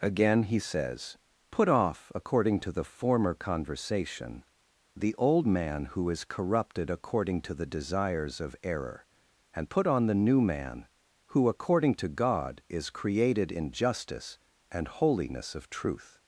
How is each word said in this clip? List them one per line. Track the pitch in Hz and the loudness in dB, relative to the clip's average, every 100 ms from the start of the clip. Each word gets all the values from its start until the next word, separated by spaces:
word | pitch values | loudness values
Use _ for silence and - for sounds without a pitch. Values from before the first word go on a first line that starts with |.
Again | 101 95 107 113 | 0 4 6 6
he | 104 110 | 4 -2
says: | - 82 65 60 - - _ _ _ | 0 -2 -2 -6 -12 -18 _ _ _
"Put | - 196 | 2 4
off, | 131 92 78 - | 6 4 0 -10
according | - - 123 107 101 | -10 0 2 4 2
to | - | 0
the | 82 | -4
former | 78 - 123 123 98 | -6 -2 2 4 2
conversation, | 80 - 85 76 71 - 104 82 - 60 58 - _ _ _ _ | 0 -2 -2 -2 -6 -4 -4 -4 -8 -10 -12 -16 _ _ _ _
the | - 104 | -4 -4
old | - 127 165 | 2 2 4
man | 123 92 80 73 71 | 4 2 0 -4 -4
who | 95 87 | -2 -2
is | 82 | -2
corrupted | - - 92 113 113 - 82 | -6 -6 0 0 -2 -6 -4
according | 87 - 117 95 90 | -6 -2 -2 0 -2
to | - | -4
the | 76 78 | -8 -6
desires | 78 69 95 98 82 76 - | -6 -4 -2 0 -2 -4 -6
of | 78 - | -10 -8
error, | 92 78 62 - _ _ _ _ _ | -4 -4 -6 -12 _ _ _ _ _
and | - 80 | -8 -2
put | 190 190 | 0 2
on | 131 113 | 2 4
the | |
new | 101 107 135 | 4 6 6
man, | 107 73 67 60 - _ _ _ _ | 4 0 -6 -10 -16 _ _ _ _
who, | 143 123 | 2 2
according | - - 175 147 | 0 2 4 4
to | 110 90 | 2 -2
God, | 73 123 98 67 67 _ | 0 0 0 -2 -8 _
is | 85 - | -6 -6
created | - 104 101 123 107 87 | -4 -2 2 2 2 0
in | 85 76 | -2 -4
justice | - 120 117 - 60 - - _ _ _ | 0 -2 -2 -8 -10 -12 -18 _ _ _
and | 87 78 | -6 -6
holiness | - 160 113 65 62 - - | 0 2 2 -2 -6 -10 -12
of | - | -12
truth". | - 76 65 - - | -6 -4 -4 -12 -20